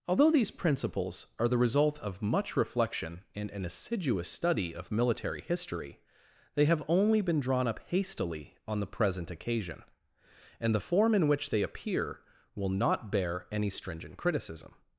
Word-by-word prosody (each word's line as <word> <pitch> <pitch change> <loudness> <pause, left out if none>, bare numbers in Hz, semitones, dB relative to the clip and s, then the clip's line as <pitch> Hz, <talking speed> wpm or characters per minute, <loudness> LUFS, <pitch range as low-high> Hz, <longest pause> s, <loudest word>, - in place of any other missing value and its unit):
Although 285 - +6
these 265 -10 +4
principles 95 - -1
are 120 - +3
the 120 0 +2
result 145 +5 +4
of 100 -4 -7
much 105 - 0
reflection 85 +4 -1
and 105 0 -5
an 100 -2 -5
assiduous 125 - -1
study 105 - 0
of 85 +2 -11
military 115 +2 0
history, 175 - -4 0.6
they 145 0 +5
have 155 0 +3
only 205 +6 +5
been 170 -5 +1
drawn 130 -2 +1
up 115 - -2
hastily 175 - -2
on 110 -1 -2
the 100 - -2
present 95 -6 -1
occasion, 95 +1 -4 0.8
and 115 -1 +1
the 110 - +3
form 205 - +3
in 185 -7 +4
which 145 -1 +2
they 105 - +2
appear - - -3 0.3
will 100 -2 -2
not 100 +2 0
bear 90 -3 -1
any 105 -1 0
stringent 80 -4 -6
criticism. 150 - -2
115 Hz, 160 wpm, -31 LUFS, -, 0.8 s, Although